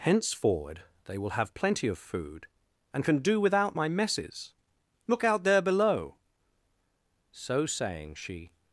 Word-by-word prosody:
Henceforward 120 - +1 0.3
they 95 +1 -8
will 105 +3 -3
have 110 - -4
plenty 200 +1 0
of 95 -7 -3
food, 80 -2 -10 0.4
and 140 0 -3
can 155 -3 +4
do 210 +10 +2
without 200 0 +3
my 155 0 0
messes! 205 +5 -3 0.6
Look 240 0 +1
out 215 -4 +3
there 195 0 +6
below!" 190 - +1 1.2
So 135 +5 -2
saying, 80 - -5
she 85 0 -12
155 Hz, 140 wpm, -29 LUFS, -, 1.2 s, there